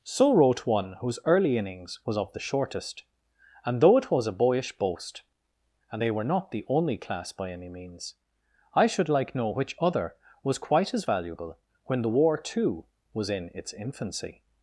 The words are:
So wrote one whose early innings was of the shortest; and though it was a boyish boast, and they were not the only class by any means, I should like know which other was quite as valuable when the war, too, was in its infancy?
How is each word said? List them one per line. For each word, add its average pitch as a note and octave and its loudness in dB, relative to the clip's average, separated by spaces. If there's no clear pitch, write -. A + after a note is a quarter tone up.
So C#4 4
wrote C3+ 6
one G2 0
whose A#2+ -4
early E3 4
innings F#2 -8
was G#2+ -2
of G2+ -4
the - -10
shortest; - -4
and A#2+ 0
though G3 10
it C4 0
was B2 0
a G#2 -2
boyish B2 0
boast, - -4
and A2+ -4
they A#2 0
were G#2+ -2
not F3+ -2
the G#2+ -6
only C#3+ 0
class - -8
by F#2 -8
any F2 -12
means, F2+ -14
I G#3+ 6
should F3+ 0
like C#3 0
know A#2 0
which C3 -4
other D#3+ 0
was C3+ -2
quite F3 0
as A3 -4
valuable E2+ -6
when B2+ -2
the A2+ 0
war, D3+ 4
too, D3+ -4
was G#2 -4
in F#2 -4
its - -12
infancy? G#2 -10